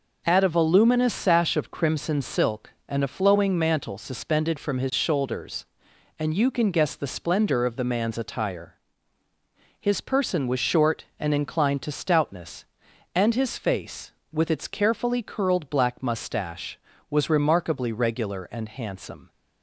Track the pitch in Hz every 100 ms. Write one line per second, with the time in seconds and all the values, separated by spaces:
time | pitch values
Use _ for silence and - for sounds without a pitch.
0 | _ _ - 185 190 165 160 180 233 247
1 | 247 - - 170 165 160 - - 160 160
2 | - 147 - - 139 107 - _ - 139
3 | 139 - 196 202 196 180 160 156 - 104
4 | - 127 - 156 156 156 - 127 131 -
5 | - 143 139 98 80 - - _ _ _
6 | _ _ 156 160 247 247 214 165 151 -
7 | 139 - 165 190 208 127 123 117 123 120
8 | 117 113 110 - 107 87 82 _ _ _
9 | _ _ _ _ _ _ _ _ 202 202
10 | - 269 - 165 127 127 - 165 151 156
11 | - _ 151 147 143 - 143 139 - -
12 | - 170 147 95 82 - _ _ _ _
13 | _ 175 214 220 262 - 175 117 85 -
14 | - _ _ 156 165 156 - - 208 226
15 | 240 247 - - 185 180 147 143 123 -
16 | 127 117 - 113 87 85 - - _ _
17 | _ 147 143 156 147 170 170 139 123 110
18 | 117 117 104 98 90 117 107 - 110 95
19 | - 82 71 _ _ _